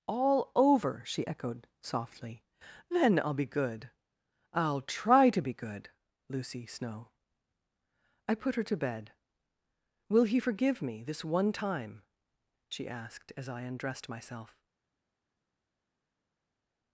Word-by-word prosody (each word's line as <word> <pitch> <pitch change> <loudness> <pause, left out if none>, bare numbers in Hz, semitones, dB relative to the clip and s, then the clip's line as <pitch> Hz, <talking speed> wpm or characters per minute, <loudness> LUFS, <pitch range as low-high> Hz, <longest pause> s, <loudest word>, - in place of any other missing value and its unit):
"All 265 +4 +2
over!" 255 - +5
she - - -3
echoed 120 -6 -7
softly; 115 -1 -7 0.5
"then 260 - +5
I'll 150 0 -1
be 145 0 -1
good. 130 -3 -3 0.6
I'll 155 -4 +1
try 250 - +7
to 200 -6 +1
be 130 -5 -4
good, 105 -4 -11 0.4
Lucy 130 -2 -7
Snowe." 115 -1 -10 1.2
I 220 - +2
put 255 +3 -3
her 230 - 0
to 210 0 -2
bed. 115 -7 -5 1.0
"Will 230 +3 +7
he 240 +4 +3
forgive 250 - +1
me 115 -4 -6
this 155 +5 -7
one 185 +6 +2
time?" 120 - -5 0.7
she - - -7
asked, 115 -2 -12
as 135 -1 -10
I 120 -1 -8
undressed 130 +1 -7
myself. 115 -1 -12
140 Hz, 120 wpm, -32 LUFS, -, 1.2 s, try